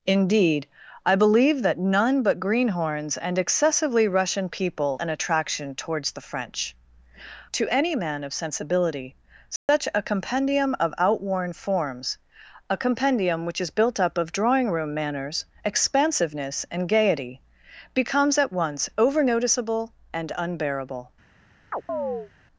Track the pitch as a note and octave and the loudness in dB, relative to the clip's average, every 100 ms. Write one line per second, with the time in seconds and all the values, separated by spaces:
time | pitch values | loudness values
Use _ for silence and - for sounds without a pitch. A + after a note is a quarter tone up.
0 | - G3 F#3 G#3+ E3+ D3 - - - - | 2 2 4 4 4 2 -4 -20 -20 -6
1 | - F#3+ G#3+ A3 C4+ C#4+ G3 D3+ F#3+ F#3+ | 0 4 6 6 6 4 0 0 2 4
2 | A#3 C#4 G#3+ E3 F#3 A#3 B3 F3 D#3+ D3+ | 4 2 2 0 0 0 0 0 -2 -2
3 | D3+ - F3+ F3+ F3+ - D4+ D4+ D4+ A#3 | -4 -6 -2 -2 0 2 2 2 0 2
4 | A3 F#3 F#3 G3+ F#3 - F3+ - C#3+ C3+ | 4 2 0 -2 -4 -4 -4 -2 -2 -2
5 | E3+ D#3 - D#3+ D#3 - C#3+ C3+ - D#3+ | -4 -4 0 0 0 -6 -6 -8 -4 -4
6 | D3 - - C#3 A#2+ - - - _ - | -4 -8 -8 -8 -8 -8 -8 -10 _ -20
7 | - - - - - - A#3 C4 E4+ C#4+ | -20 -20 -18 -18 -10 -4 0 2 0 -2
8 | E3 D3 C#3+ - D#3+ - D3+ F3+ F3 D3 | -4 -4 -6 -6 -6 -6 -2 0 0 -2
9 | C3 - _ - - - - D4 - G#3 | -10 -18 _ -20 -14 -6 2 2 2 -2
10 | - G3+ - B3+ C#4 C#4 C#4 C4 E3 - | 0 -2 0 0 2 2 0 0 -2 2
11 | F#3 A3+ G3 F#3 F3+ - - F#3+ D3 B2 | 2 2 0 -2 -2 -6 -2 0 0 -4
12 | - - _ - - - _ F#3+ B3 A#3+ | -8 -10 _ -20 -20 -20 _ -2 0 0
13 | C#4 B3 F3+ E3 E3+ E3 F3 - A#3 A3+ | 2 2 2 0 -4 -4 -2 2 2 2
14 | F3 - E3 - A3+ C4 A#3+ E3 D#3 D3+ | 0 0 -4 0 2 2 2 0 -2 -2
15 | D3 C#3+ C#3 D#3 - - G3+ - - C4+ | -2 -4 -6 -8 -10 -6 -4 -2 0 2
16 | D#4 - E3 D3+ C#3 - - F3 F3+ G#3+ | 2 2 -2 -2 -6 -6 -6 -4 2 4
17 | G#3+ C#3+ B2 B2+ _ _ - - - - | 4 2 -4 -12 _ _ -20 -20 -4 -2
18 | B3 C#4+ C#4+ C#4+ C#4 F#3 D#3+ D3 - - | 0 2 2 2 0 0 -2 -2 -6 2
19 | B3 D4 C4+ A#3 A#3+ - A3 A3+ A3+ _ | 2 4 2 2 0 -2 -2 -4 -4 _
20 | - E3 D#3+ - E3+ E3+ D3 C#3 C3+ C3 | -10 -6 -6 -4 -4 -2 -2 -4 -6 -10
21 | B2 _ _ _ _ _ _ E5 - D#5+ | -12 _ _ _ _ _ _ -10 -6 -4
22 | C5+ A#4+ - _ _ | -4 -6 -8 _ _